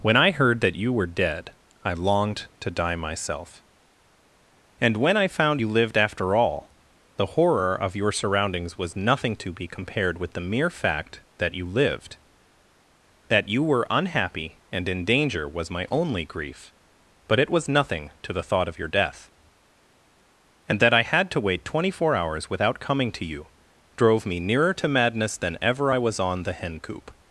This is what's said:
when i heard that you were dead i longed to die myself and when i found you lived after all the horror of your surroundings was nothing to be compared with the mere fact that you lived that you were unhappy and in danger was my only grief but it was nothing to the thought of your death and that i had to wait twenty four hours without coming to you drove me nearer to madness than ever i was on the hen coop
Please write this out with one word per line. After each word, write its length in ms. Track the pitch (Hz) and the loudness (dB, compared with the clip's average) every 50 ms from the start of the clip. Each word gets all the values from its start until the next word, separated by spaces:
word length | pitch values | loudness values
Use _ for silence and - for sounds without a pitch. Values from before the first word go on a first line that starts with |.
when 160 | - 107 110 | 4 6 6
i 140 | 127 156 196 | 6 6 4
heard 300 | 165 143 139 123 117 117 | 4 4 4 4 4 4
that 140 | 104 92 85 | 2 0 2
you 160 | 87 104 123 | 0 -2 0
were 280 | 127 110 95 87 85 98 | 0 0 0 -2 0 0
dead 320 | 92 82 76 87 - - - _ _ _ _ _ _ | 0 0 0 -4 -8 -14 -20 _ _ _ _ _ _
i 80 | 101 87 | -6 -4
longed 540 | 82 90 98 101 101 104 107 104 - - - _ _ | 0 0 2 2 2 2 0 -2 -6 -10 -14 _ _
to 100 | - 101 | -10 -6
die 240 | 85 90 85 87 85 | -4 -2 -2 -2 -2
myself 640 | 85 80 78 80 - - - 78 73 85 - - - _ _ _ _ _ _ _ _ _ _ _ _ _ _ _ _ _ _ _ _ _ _ _ - | -4 -6 -6 -6 -8 -6 -6 -6 -8 -8 -14 -18 -20 _ _ _ _ _ _ _ _ _ _ _ _ _ _ _ _ _ _ _ _ _ _ _ 0
and 180 | - 117 110 | 2 2 2
when 180 | 104 123 165 202 | 4 2 2 4
i 120 | 220 196 | 2 2
found 340 | 180 - - 156 151 151 143 | 0 2 2 2 2 2 0
you 80 | 117 | -2
lived 300 | 107 107 113 117 110 - | 0 2 2 2 2 2
after 400 | 110 107 104 - - 98 92 98 | 2 2 2 0 -4 -2 2 2
all 340 | 113 120 87 73 71 - - _ _ _ _ _ _ _ _ _ | 2 2 2 0 -6 -10 -14 _ _ _ _ _ _ _ _ _
the 180 | - 98 - - | -2 -2 0 2
horror 400 | 156 170 175 156 104 92 92 92 | 2 4 4 4 2 2 0 0
of 220 | - 98 95 90 | 0 -2 -4 -2
your 160 | 98 101 104 - | 0 0 0 0
surroundings 680 | - - 101 98 101 101 98 90 87 85 85 - - | 0 0 2 2 2 2 2 -2 -4 -6 -6 -6 -6
was 160 | 90 82 - | -6 -6 -4
nothing 400 | 92 95 117 135 - - 123 104 | -2 2 2 2 2 0 -4 -4
to 140 | - - 95 | -4 -8 -10
be 160 | 85 - 90 | -8 -8 -10
compared 520 | 85 - - 95 - - 117 95 90 82 87 | -10 -10 -12 -12 -6 -4 -2 -2 -2 -2 -4
with 160 | 90 85 - | -6 -6 -6
the 140 | 87 87 92 | -8 -6 -2
mere 220 | 107 123 151 175 | -2 -2 -2 -2
fact 480 | - - - 98 78 76 80 - - - _ _ _ - | -4 -2 -2 -2 -2 -2 -6 -10 -16 -20 _ _ _ -4
that 140 | 90 85 - | -4 -4 -2
you 140 | 90 87 | -6 -8
lived 480 | 87 95 123 143 104 69 53 - - - _ _ _ _ _ _ _ _ _ _ _ _ _ _ _ _ _ _ _ _ _ _ | -4 0 0 0 0 0 -4 -10 -18 -20 _ _ _ _ _ _ _ _ _ _ _ _ _ _ _ _ _ _ _ _ _ _
that 220 | _ 117 104 - 98 | _ 2 2 4 2
you 120 | 104 127 | 0 0
were 260 | 156 160 143 120 - - | 2 2 2 2 2 0
unhappy 680 | 107 135 180 185 160 131 98 87 - - 78 80 - _ _ _ | 0 0 0 0 0 -2 -2 -2 -4 -8 -10 -10 -12 _ _ _
and 160 | - 92 90 | -6 -4 -2
in 160 | 95 90 92 87 | -2 -2 -2 2
danger 460 | 92 117 139 151 139 - 82 76 71 | 2 2 2 2 0 -2 -4 -6 -4
was 200 | 76 85 85 - | -6 -6 -6 -4
my 160 | 87 87 92 - | -6 -6 -4 -2
only 340 | - 147 175 165 117 87 78 | -2 -2 0 -2 -2 -4 -6
grief 480 | - - 85 76 69 71 - - - _ _ _ _ _ _ _ _ _ _ _ | -6 -8 -8 -8 -8 -10 -16 -20 -20 _ _ _ _ _ _ _ _ _ _ _
but 140 | - 110 117 | 2 2 2
it 100 | 147 - | 4 2
was 160 | 165 170 143 | 0 -2 0
nothing 440 | - 139 147 139 - 98 80 76 73 - _ - | 2 2 2 2 0 -4 -6 -6 -12 -16 _ -10
to 100 | - 90 | -6 -6
the 140 | 90 82 | -6 -2
thought 220 | - 104 92 90 85 | 0 0 0 0 -2
of 100 | 82 - | -4 -8
your 80 | 82 | -8
death 420 | 80 78 98 95 76 - - - - _ _ _ _ _ _ _ _ _ _ _ _ _ _ _ _ _ _ _ _ _ _ _ _ _ _ _ - | -2 0 0 0 0 -4 -12 -20 -20 _ _ _ _ _ _ _ _ _ _ _ _ _ _ _ _ _ _ _ _ _ _ _ _ _ _ _ -4
and 100 | 110 104 | 2 4
that 140 | 117 120 117 | 6 6 6
i 100 | 117 113 | 4 4
had 260 | - - 165 190 185 | 4 2 0 0 0
to 100 | - 151 | -2 0
wait 240 | 107 98 92 90 - | 0 0 0 0 -4
twenty 260 | - - 156 175 196 | -4 -2 0 0 -2
four 240 | 185 - 170 156 139 | -2 0 0 0 2
hours 340 | 98 85 80 78 78 - - | 0 0 -2 -4 -6 -6 -6
without 300 | 95 90 101 110 131 - | -2 0 2 0 0 -2
coming 320 | - - 139 139 131 113 | -4 -2 0 0 0 -2
to 140 | - - 90 | -4 -6 -8
you 220 | 82 76 69 71 - _ _ _ _ _ _ _ _ _ | -8 -8 -10 -12 -16 _ _ _ _ _ _ _ _ _
drove 280 | - 123 113 110 110 - | 4 6 6 6 4 2
me 140 | 104 87 87 | -2 -4 -2
nearer 340 | 87 95 113 131 160 180 190 | 0 0 2 2 2 0 0
to 120 | - - | 0 -2
madness 500 | 156 139 131 120 120 113 113 110 104 - | 0 2 2 2 2 2 0 -2 -2 -2
than 200 | - - 87 82 - | -4 -4 -4 -4 0
ever 300 | - 117 123 135 143 139 | 0 0 0 2 0 0
i 80 | 127 | 2
was 220 | 127 120 117 107 - | 2 0 0 0 0
on 240 | 95 92 90 90 | -2 0 0 -2
the 100 | 87 95 | -4 -6
hen 280 | 87 - - 85 80 78 | -6 -6 -8 -8 -8 -10
coop 320 | - - - - _ - - _ _ _ | -10 -12 -12 -14 _ -18 -20 _ _ _